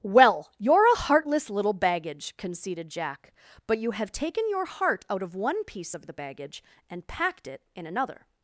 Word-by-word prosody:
"Well, 225 +1 +7
you're 345 - +7
a - - -1
heartless 295 -2 +2
little 205 +1 0
baggage," 175 -6 -2
conceded 175 -2 -8
Jack, 150 -3 -8 0.3
"but 225 0 +2
you 230 +1 -3
have 215 -2 -5
taken 430 - -3
your 380 -2 -2
heart 370 +1 -1
out 195 -2 -3
of 185 -1 -8
one 280 - -2
piece 180 - -10
of 175 -4 -12
the - - -15
baggage, 140 0 -12 0.3
and 175 0 -13
packed 365 +2 -3
it - - -13
in 180 -3 -12
another." 255 +11 -5
205 Hz, 185 wpm, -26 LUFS, -, 0.3 s, Well